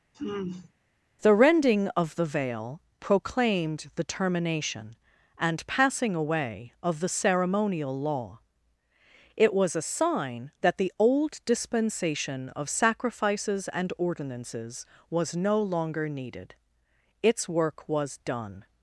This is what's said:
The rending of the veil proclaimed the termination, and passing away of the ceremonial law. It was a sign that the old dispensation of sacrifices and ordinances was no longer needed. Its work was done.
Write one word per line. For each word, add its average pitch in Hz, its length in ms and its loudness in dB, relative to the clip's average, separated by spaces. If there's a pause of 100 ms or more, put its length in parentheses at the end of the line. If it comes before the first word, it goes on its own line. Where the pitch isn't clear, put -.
(1200)
The 214 120 8
rending 247 540 6 (100)
of 170 180 -2
the 170 80 0
veil 131 560 -4 (200)
proclaimed 185 960 0
the 170 80 -2
termination, 165 920 -2 (420)
and 165 280 -2
passing 254 500 0
away 143 640 -2
of 165 200 -2
the 180 80 -2
ceremonial 180 920 0
law. 131 400 -4 (960)
It 214 180 6
was 190 220 2
a 160 60 0
sign 147 800 -2
that 175 160 4
the 190 200 0
old 269 480 2
dispensation 170 1040 -2
of 143 200 -8
sacrifices 208 1000 0
and 175 280 -4
ordinances 123 880 -6 (240)
was 165 260 0
no 208 280 2
longer 160 480 -2
needed. 123 440 -10 (680)
Its - 260 2
work 160 400 0
was 147 360 0
done. 107 400 -6 (180)